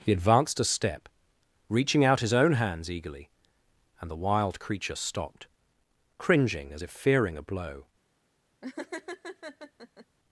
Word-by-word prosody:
He 110 - +1
advanced 115 - +4
a - - +2
step, - - -1 0.6
reaching 140 +6 +3
out 130 -1 +5
his 115 0 -1
own 150 +7 +5
hands 90 - -2
eagerly, 75 -5 -11 0.7
and 90 - -11
the 80 +2 -10
wild 100 -1 0
creature 100 -4 -6
stopped, - - -7 0.7
cringing 100 - +1
as 75 +3 -12
if 90 - -11
fearing 120 - +1
a 75 - -12
blow. 80 -6 -10
100 Hz, 120 wpm, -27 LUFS, 85-125 Hz, 0.7 s, out